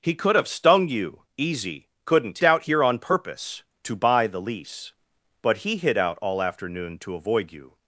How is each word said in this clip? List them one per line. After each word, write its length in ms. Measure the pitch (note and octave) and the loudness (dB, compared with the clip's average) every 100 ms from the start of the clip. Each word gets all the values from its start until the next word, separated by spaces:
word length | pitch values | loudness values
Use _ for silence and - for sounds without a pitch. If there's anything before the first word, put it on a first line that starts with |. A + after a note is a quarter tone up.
"He 140 | E3+ | -4
could 200 | E3 G3 | -2 2
have 120 | E3 - | 2 0
stung 400 | - E3 F#3+ F3 | 4 6 6 4
you, 340 | A#2 E2+ - _ - | -2 -4 -8 _ -8
easy, 500 | D#3 C#3+ G2 D2+ _ _ | -6 -4 -8 -12 _ _
couldn't 340 | - D#3+ A#2 - | 0 0 0 2
out 200 | E3+ D#3+ | 4 4
here 200 | - D#3 | 0 2
on 160 | C3 A#2+ | 2 0
purpose 640 | - F#3 F#2 C#2+ - - _ _ | -2 -2 -2 -14 -14 -14 _ _
to 120 | - | -10
buy 320 | G#2+ A#2 B2 A2 | 0 4 4 2
the 140 | F#2 | -4
lease, 500 | G2 G#2+ C#2+ - - _ _ _ _ _ | -8 -10 -12 -18 -18 _ _ _ _ _
but 180 | A#2 A2 | 0 0
he 180 | G3+ A3 | -2 -2
hid 200 | E3 G2+ | 0 2
out 220 | F2+ F2 | 0 -2
all 220 | G2 F#2+ | -4 -2
afternoon 560 | F#2 - F2+ F2 E2+ E2 | -2 -4 -10 -8 -10 -10
to 160 | - | -10
avoid 380 | F2 G2 A2+ E2+ | -8 -2 -2 -2
you." 220 | D2+ C2 _ | -14 -20 _